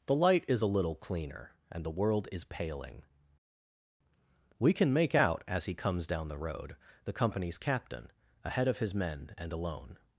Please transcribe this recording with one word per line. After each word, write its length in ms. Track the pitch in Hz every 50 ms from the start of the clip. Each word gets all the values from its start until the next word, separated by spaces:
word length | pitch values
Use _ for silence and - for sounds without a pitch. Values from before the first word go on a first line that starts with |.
| _
The 80 | - 139
light 280 | 147 175 185 185 175 -
is 160 | - 127 110
a 40 | 110
little 300 | 101 98 98 87 82 78
cleaner, 560 | - - - 95 82 78 71 - - - - _ _ _ _
and 140 | - 85 80
the 60 | 80
world 380 | 80 87 101 110 107 107 - -
is 120 | - - -
paling. 580 | _ - - 87 80 76 69 65 65 - - - _ _ _ _ _ _ _ _ _ _ _ _ _ _ _ _ _ _ _ _ _ _ _ _ _ _ _ _ _ _ _
We 140 | 110 151
can 200 | 190 - 190 139
make 220 | 131 151 170 156 -
out, 300 | 156 143 87 82 - -
as 200 | - 92 92 -
he 80 | - 87
comes 320 | - - 104 90 87 82
down 220 | - 87 80 80 76
the 100 | 76 71
road, 380 | 78 80 76 - - - - - - - - _ _
the 80 | -
company's 460 | - - 123 110 - 104 90 87 - -
captain, 520 | - 147 135 120 - - - 60 60 - _ _ _ _ _ _ _
ahead 240 | - - 131 127 131
of 100 | 117 -
his 160 | 117 101 92
men 400 | 101 92 82 76 69 69 - - -
and 140 | 92 85
alone. 460 | 82 82 85 85 76 65 - - - - _ _ _